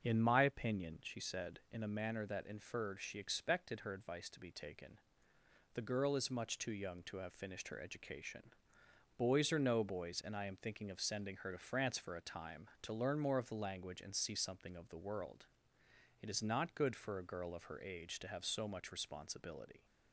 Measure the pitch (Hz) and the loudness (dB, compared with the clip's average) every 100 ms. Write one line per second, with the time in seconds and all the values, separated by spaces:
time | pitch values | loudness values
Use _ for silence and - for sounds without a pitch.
0 | 123 113 113 123 139 - 117 101 82 80 | 6 6 10 10 8 6 2 2 0 -6
1 | - - - 92 87 87 - 113 107 104 | -8 -6 -4 -2 -4 -6 -8 -4 0 0
2 | 110 113 104 101 - 104 - 120 104 95 | 0 0 0 -2 -2 -8 -2 0 0 -2
3 | - 104 98 - - 180 - 113 107 98 | -4 -6 -2 -2 2 2 2 -4 -4 -4
4 | - 87 - - 87 - 76 - 71 - | -4 -6 -6 -10 -12 -8 -10 -10 -14 -16
5 | _ _ - - - - _ - 113 127 | _ _ -20 -20 -20 -20 _ -6 0 2
6 | 143 139 - 123 113 - - 104 98 87 | 4 2 2 0 0 -2 -2 -2 -2 -4
7 | - 95 92 - 98 90 - 53 - - | -6 -6 -6 -6 -8 -6 -6 -6 -8 -10
8 | - 73 - - - - _ - - - | -8 -8 -8 -10 -16 -20 _ -20 -20 -20
9 | - - 120 139 147 160 131 117 101 92 | -20 2 6 6 6 6 6 6 4 0
10 | 85 87 - 104 101 92 113 104 104 92 | -2 -4 -4 -4 -4 -4 -6 -4 -6 -2
11 | - 107 101 92 95 90 - 127 131 - | 0 0 -2 -4 -6 -6 -2 2 2 0
12 | - 85 - 87 80 78 107 - - 110 | -4 -6 -6 -6 -6 -8 -12 -12 -6 2
13 | 127 151 143 135 123 110 101 95 90 90 | 2 4 4 4 2 0 0 -2 -4 -6
14 | 95 - - 104 - 92 95 87 85 82 | -4 -2 0 0 -2 -2 -8 -10 -8 -6
15 | 95 104 80 - - _ _ _ - - | -2 -2 -4 -8 -20 _ _ _ -20 -20
16 | - _ 107 95 107 120 165 - 143 110 | -20 _ -2 0 2 2 2 4 2 4
17 | - 98 90 92 87 85 - - 95 87 | -4 -4 -2 -2 -2 -4 -8 -8 -6 -6
18 | 85 - 90 92 - - 107 92 - 90 | -6 -6 -4 -4 -2 0 0 -2 -4 -6
19 | - 76 73 - 87 71 - - _ _ | -4 -6 -6 -8 -6 -8 -10 -14 _ _
20 | _ | _